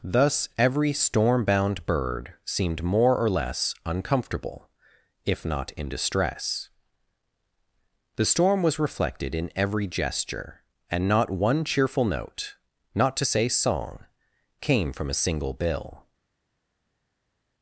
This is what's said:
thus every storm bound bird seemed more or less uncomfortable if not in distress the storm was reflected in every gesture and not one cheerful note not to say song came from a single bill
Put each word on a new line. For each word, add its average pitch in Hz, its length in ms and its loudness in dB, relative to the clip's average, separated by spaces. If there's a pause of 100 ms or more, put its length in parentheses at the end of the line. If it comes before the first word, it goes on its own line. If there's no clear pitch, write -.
thus 123 540 2
every 139 360 2
storm 117 520 2
bound 98 400 2
bird 62 480 -2 (100)
seemed 85 380 -2
more 110 360 4
or 110 120 2
less 67 460 -2 (100)
uncomfortable - 800 -2 (580)
if - 200 -2
not 71 280 -2
in 71 160 -6
distress - 800 -2 (1500)
the 107 100 0
storm 185 380 4
was 160 160 0
reflected 73 560 -2
in 82 200 -2
every 101 320 0
gesture - 760 -6 (280)
and 87 180 0
not 107 220 4
one 110 340 0
cheerful 135 420 0
note - 500 -4 (400)
not 127 220 2
to 139 80 -2
say 117 220 0
song - 580 -2 (540)
came 98 320 2
from 71 180 -4
a 67 100 -2
single 73 340 0
bill - 540 -4 (1500)